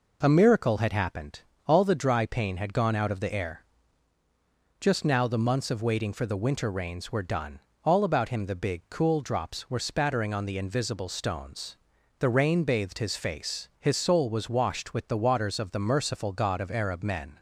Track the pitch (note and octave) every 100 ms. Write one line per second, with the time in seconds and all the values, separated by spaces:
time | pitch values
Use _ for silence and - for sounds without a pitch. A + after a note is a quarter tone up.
0 | _ _ C#3+ D#3 A3+ A3+ - G#2+ A2+ G2+
1 | F2+ - D2+ - _ _ - E3 G3 D#3
2 | C3 A#2+ A2+ B2 G2+ F#2 G2+ A2+ A2+ G#2+
3 | G#2 F#2+ G2+ G#2 E2+ D#2 _ _ _ _
4 | _ _ _ _ _ _ _ _ G3 F#3
5 | D#3 B2+ B2 A2+ A#2 C3+ - A#2+ A2+ A2
6 | G#2+ - A2 G2+ A#2+ C#3 A#2 F#2+ F2 F2
7 | - A2+ F2+ F2+ D2 C#2+ _ _ D#3 F#3+
8 | G3+ D3 A2+ A#2 G2 F2+ G2+ F2 _ -
9 | D#3+ D#3+ - G#2 D#2+ - - B2 - -
10 | D3 B2+ G#2 G2+ G2+ F#2+ F#2+ B2 A2 G2
11 | F#2 - G#2 D#2+ C2+ C#2 - - _ _
12 | _ _ C3 B2 D3 E3+ C#3+ A#2 G2 -
13 | G#2 - G2 D#2 - - - _ D3 C3
14 | - F3 B2 A2 - A#2+ A2+ - - B2
15 | - A2+ A#2+ B2+ G#2 - G2 G#2 G2+ C#3
16 | - B2 G#2 F#2 G#2 F#2 F#2 A2+ G2+ F2
17 | G#2 F2 D2 D2+